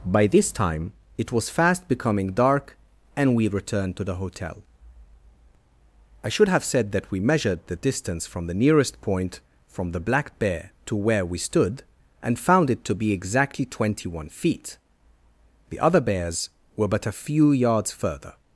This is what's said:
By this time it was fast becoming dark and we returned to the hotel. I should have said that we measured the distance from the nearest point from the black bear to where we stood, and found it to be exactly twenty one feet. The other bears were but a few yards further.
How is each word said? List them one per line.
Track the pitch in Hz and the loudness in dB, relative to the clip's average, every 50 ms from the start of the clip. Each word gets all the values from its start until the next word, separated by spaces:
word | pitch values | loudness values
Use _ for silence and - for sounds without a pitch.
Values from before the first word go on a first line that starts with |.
| - | -2
By | 92 92 104 104 | 2 4 4 4
this | 104 - 214 202 - | 6 6 4 4 4
time | - - 104 85 80 78 82 98 - _ _ _ - | -2 -2 -2 -2 -2 -4 -6 -8 -10 _ _ _ -8
it | - 113 - | -8 -6 -2
was | 127 117 - - | -2 -2 -2 0
fast | - - 165 175 180 180 - | 0 2 2 2 2 0 0
becoming | - 131 - - 120 104 101 95 95 | -2 -2 0 0 0 0 2 0 0
dark | 95 120 123 131 139 139 - - - _ _ _ _ _ _ _ _ | 2 2 4 4 4 2 -2 -8 -20 _ _ _ _ _ _ _ _
and | 147 143 131 120 | 0 2 2 4
we | 117 110 | 4 2
returned | 101 98 98 - - - 101 95 92 90 | 2 0 -2 -4 -2 -4 -2 -2 -2 -4
to | - 98 | -4 -6
the | 95 90 | -6 -4
hotel. | 90 95 90 - - 90 82 - - - _ _ _ - - - - - _ - - _ - _ _ _ _ _ _ _ _ _ _ _ _ _ _ - _ - - - | -6 -6 -8 -8 -8 -10 -10 -10 -14 -20 _ _ _ -20 -20 -20 -20 -20 _ -20 -20 _ -20 _ _ _ _ _ _ _ _ _ _ _ _ _ _ -20 _ -20 -8 -8
I | 123 | -6
should | - - 214 | 4 4 4
have | 190 180 156 - | 4 4 0 0
said | - - 131 110 104 | 0 0 0 0 0
that | 98 98 - - | -2 -4 -4 -2
we | 101 95 | -4 -2
measured | 98 127 160 151 - 107 90 85 - | 0 0 0 2 0 0 -2 -2 -4
the | - 90 | -8 -10
distance | - - 135 131 - - - 87 82 - | -2 -2 -2 -2 -2 -6 -6 -8 -8 -8
from | - - 90 85 | -8 -8 -8 -6
the | 85 87 | -4 -2
nearest | 98 120 147 156 151 131 - - - | 2 4 4 4 4 2 0 -6 -6
point | - 104 95 92 92 90 - - _ _ _ _ _ | -4 -2 -2 0 -2 -4 -6 -12 _ _ _ _ _
from | _ - - 92 87 | _ -8 -6 -6 -4
the | 85 90 | -4 -4
black | 82 113 120 143 147 - _ _ | -2 0 -2 -2 -2 -4 _ _
bear | 117 101 87 78 - - _ _ _ | -2 -2 -2 -4 -8 -16 _ _ _
to | - - | -6 -4
where | 104 101 110 113 104 92 | 0 0 2 2 2 0
we | 87 90 | -2 -4
stood, | 87 - - - 170 123 92 120 - - _ _ _ _ _ _ _ | -6 -6 0 2 2 2 2 -2 -8 -14 _ _ _ _ _ _ _
and | - - 120 | -2 -2 -2
found | - - - 185 185 170 131 | 0 2 4 4 4 4 2
it | 113 - _ | 0 -2 _
to | - 104 | -6 -4
be | 95 113 107 | -2 0 0
exactly | 101 90 92 92 107 131 139 - - - 131 | 0 -2 -4 -2 0 0 0 0 -2 -6 -6
twenty | - - - 110 107 101 - - 92 | -6 -2 -2 -2 -2 -2 -4 -8 -10
one | 85 82 78 | -10 -10 -12
feet. | 76 - - - 170 131 - - - - _ _ _ _ _ _ _ _ _ _ _ _ _ _ _ _ _ _ _ | -12 -12 -2 0 0 0 -2 -8 -16 -18 _ _ _ _ _ _ _ _ _ _ _ _ _ _ _ _ _ _ _
The | 82 - | -6 0
other | - 160 175 175 | 0 2 2 2
bears | 123 110 101 92 85 85 82 - - - _ _ _ _ _ | 2 2 -2 -2 -2 -4 -4 -6 -8 -10 _ _ _ _ _
were | - 107 | -2 0
but | 98 107 104 - | 0 0 -2 -2
a | 110 | -4
few | - - - - 147 156 151 147 | -8 -6 -8 -2 2 4 6 6
yards | 143 127 120 117 113 107 101 - | 6 4 4 2 2 2 0 -4
further. | - - - 92 73 71 - - - _ _ _ _ | -6 -4 -4 -4 -4 -6 -14 -18 -20 _ _ _ _